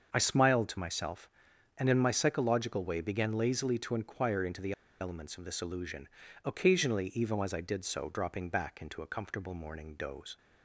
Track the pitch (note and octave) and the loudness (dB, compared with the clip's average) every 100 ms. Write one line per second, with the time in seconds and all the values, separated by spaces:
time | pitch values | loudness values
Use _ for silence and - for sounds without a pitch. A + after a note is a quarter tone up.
0 | _ B2+ - C3+ C3 B2+ G#2 - F2 - | _ 0 2 6 8 6 2 -4 -4 -4
1 | D#2 E2+ - _ _ _ _ - C3 B2+ | -6 -8 -14 _ _ _ _ 0 4 6
2 | B2+ A2 D3+ - A#2 A#2 A2+ G2+ F2+ E2+ | 4 4 2 2 2 2 2 -4 -2 -2
3 | E2 G#2 A2 A2 A#2 B2+ C3+ A#2+ - A#2 | 0 0 0 2 2 2 0 -2 0 -4
4 | G#2+ - A#2+ G2+ F#2 F2+ G2 G2 _ _ | -4 -2 0 2 -2 -4 -6 -6 _ _
5 | F#2 E2+ D2 - E2+ - F2 F2+ F2 D#2 | -6 -6 -10 -10 -8 -6 -4 -4 -6 -8
6 | C#2 - - - C#3+ - F#3 F#3 C#3 G#2 | -14 -20 -20 -8 -8 4 4 6 4 2
7 | F#2 A#2 A2+ G#2 G2 E2+ F2 G2 - - | 0 -2 0 0 0 -2 -4 -4 -4 -4
8 | D2+ - F2+ F#2+ F2+ G2 D2 - D#2 - | -4 -4 -4 -4 -4 -4 -4 -10 -12 -10
9 | D#2+ - G2 G#2+ F2+ F2 D#2 D#2 D#2 D2 | -8 -8 -6 -8 -8 -8 -8 -10 -12 -8
10 | C#2+ C#2 - - _ _ | -8 -8 -14 -18 _ _